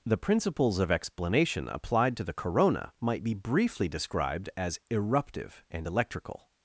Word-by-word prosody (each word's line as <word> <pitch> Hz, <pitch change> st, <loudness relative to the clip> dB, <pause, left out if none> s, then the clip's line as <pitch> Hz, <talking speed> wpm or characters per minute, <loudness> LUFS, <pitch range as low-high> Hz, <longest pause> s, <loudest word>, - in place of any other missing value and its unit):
The 110 Hz, -2 st, +2 dB
principles 195 Hz, -, +2 dB
of 95 Hz, -2 st, +2 dB
explanation 90 Hz, -, +1 dB
applied 120 Hz, +1 st, +1 dB
to -, -, -4 dB
the -, -, -6 dB
corona -, -, +2 dB
might 115 Hz, -1 st, -1 dB
be 115 Hz, 0 st, -1 dB
briefly 115 Hz, -, 0 dB
described 80 Hz, +6 st, -3 dB
as 90 Hz, -3 st, -3 dB
eruptive 115 Hz, +7 st, -1 dB
and 80 Hz, 0 st, -7 dB
electrical. 85 Hz, -, -4 dB
110 Hz, 145 wpm, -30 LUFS, 90-130 Hz, -, The